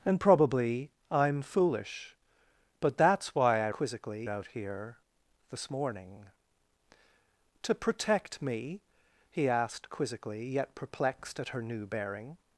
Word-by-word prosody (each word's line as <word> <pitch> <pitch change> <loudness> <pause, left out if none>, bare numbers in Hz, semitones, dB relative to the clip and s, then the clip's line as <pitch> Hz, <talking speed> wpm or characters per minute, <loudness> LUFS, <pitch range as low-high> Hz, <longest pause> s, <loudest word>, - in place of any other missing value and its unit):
And 190 -1 +4
probably 140 -8 +5 0.2
I'm 145 -1 +3
foolish. 390 - 0 0.7
But - - +1
that's 195 0 +5
why 120 -3 +5
I 110 - +1
quizzically 110 0 -5
out 100 -2 -6
here 105 0 -9 0.5
this - - -8
morning." 105 -8 -6 1.3
"To 225 - +2
protect 215 -7 0
me?" 135 - -5 0.5
he 150 -7 +1
asked 120 -2 0
quizzically, 110 +2 -6
yet 135 +1 -3
perplexed 130 -2 -4
at - - -6
her 120 -3 -6
new 115 -2 -7
bearing. 105 - -6
125 Hz, 120 wpm, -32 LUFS, 110-155 Hz, 1.3 s, probably